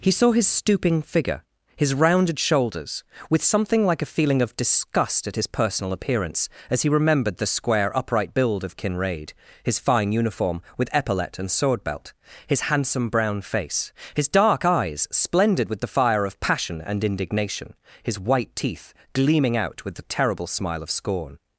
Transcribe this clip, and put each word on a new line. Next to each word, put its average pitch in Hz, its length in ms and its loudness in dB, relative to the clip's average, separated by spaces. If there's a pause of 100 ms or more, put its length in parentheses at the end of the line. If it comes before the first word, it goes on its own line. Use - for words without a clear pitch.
He 190 100 4
saw 240 200 4
his 226 160 4
stooping 190 560 2
figure, 80 400 -2 (320)
his 139 180 0
rounded 165 460 4
shoulders, 117 640 0 (260)
with 160 140 2
something 214 420 2
like 170 160 0
a - 140 -6
feeling 143 260 2
of 117 140 0
disgust - 720 -2
at 101 80 -8
his 110 100 0
personal 98 480 -2
appearance 95 560 -2 (220)
as 175 100 0
he 151 80 0
remembered 147 480 2
the 110 80 -2
square, 104 500 0
upright 113 400 -2
build 107 300 0
of 90 140 -10
Kinraid; 90 560 -4 (280)
his 117 160 -2
fine 107 360 2
uniform, 101 480 0 (160)
with 123 160 0
epaulette 101 440 -2
and 92 140 -6
sword 131 320 0
belt; - 300 -8 (340)
his - 240 -2
handsome 131 380 0
brown 107 320 0
face; - 500 -4 (240)
his 147 140 -2
dark 196 340 4
eyes, 113 480 0
splendid 175 560 2
with 104 140 -4
the 113 120 -6
fire 113 300 4
of 98 160 -4
passion 87 420 -2
and 104 220 -2
indignation; 101 680 -2 (280)
his 104 160 -4
white 117 380 -2
teeth, - 380 -6 (180)
gleaming 135 460 2
out - 260 -4
with 95 120 -6
the - 120 -16
terrible 101 400 -2
smile 85 340 -4
of 78 80 -12
scorn. 80 500 -6 (180)